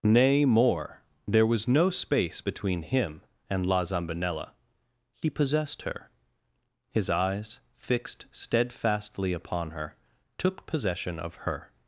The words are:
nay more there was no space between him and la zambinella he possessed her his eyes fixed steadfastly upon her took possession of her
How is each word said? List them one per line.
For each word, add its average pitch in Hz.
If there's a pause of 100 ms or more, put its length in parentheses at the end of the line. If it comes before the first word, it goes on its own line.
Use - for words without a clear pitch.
nay 131
more 110 (260)
there 110
was 113
no 151
space 120
between 92
him 85 (260)
and 92
la 92
zambinella 87 (600)
he -
possessed 147
her - (800)
his 98
eyes 95 (180)
fixed -
steadfastly 107
upon 85
her 78 (400)
took 185
possession 90
of 82
her - (160)